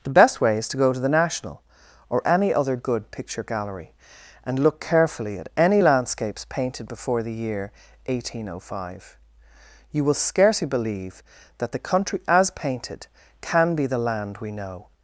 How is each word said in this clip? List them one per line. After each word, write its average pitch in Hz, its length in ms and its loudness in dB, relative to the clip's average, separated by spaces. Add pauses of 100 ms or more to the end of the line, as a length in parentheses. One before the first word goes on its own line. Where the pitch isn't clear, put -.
The - 60 -6
best 180 320 6
way 110 160 4
is 110 120 -4
to - 80 -6
go 131 160 4
to 127 60 -4
the 131 100 0
National, 156 520 -2 (480)
or - 180 0
any 190 260 4
other 135 220 0
good 120 360 -2
picture - 320 -8
gallery, 101 480 -6 (520)
and 131 140 -4
look 147 220 2
carefully 147 580 0
at 85 180 -10
any 196 260 4
landscapes 127 680 2
painted 127 400 -6
before 120 340 -2
the 113 120 -6
year 107 380 -6 (340)
eighteen 117 420 -6
oh 90 120 -8
five. 92 580 -10 (760)
You 147 140 0
will 147 80 4
scarcely 196 540 2
believe 110 540 -4 (360)
that - 160 -6
the 139 120 -6
country 190 440 0
as 185 200 4
painted - 580 -8 (340)
can 170 340 2
be 143 100 0
the 123 120 -2
land 107 400 -4
we 107 140 -10
know. 98 360 -10 (160)